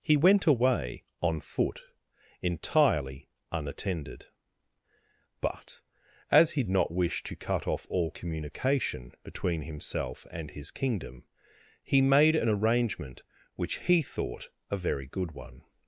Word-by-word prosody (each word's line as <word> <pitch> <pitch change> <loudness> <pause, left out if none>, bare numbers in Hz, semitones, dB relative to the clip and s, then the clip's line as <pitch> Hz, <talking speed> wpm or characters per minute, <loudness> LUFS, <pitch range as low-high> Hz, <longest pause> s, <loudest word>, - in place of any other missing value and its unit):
He 150 - +4
went 185 +6 +5
away 125 - +2 0.2
on 80 -3 0
foot, - - -2 0.6
entirely 75 - +1 0.2
unattended. 80 +1 -4 1.1
But, - - -5 0.5
as 160 +2 +7
he 150 -6 0
not 95 -2 +2
wish 90 -1 0
to - - -5
cut - - -2
off - - -2
all 85 -3 0
communication 80 - -2
between 85 -3 -2
himself 75 -4 -4
and 80 -2 -6
his 75 0 -9
kingdom, 105 - -3 0.6
he 135 - +4
made 145 +4 +6
an 115 -7 +2
arrangement 110 - 0 0.3
which - - -2
he 175 -2 +4
thought - - -5 0.2
a 100 - 0
very 70 -7 -2
good 90 +4 -4
one. - - -12
90 Hz, 125 wpm, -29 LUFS, -, 1.1 s, as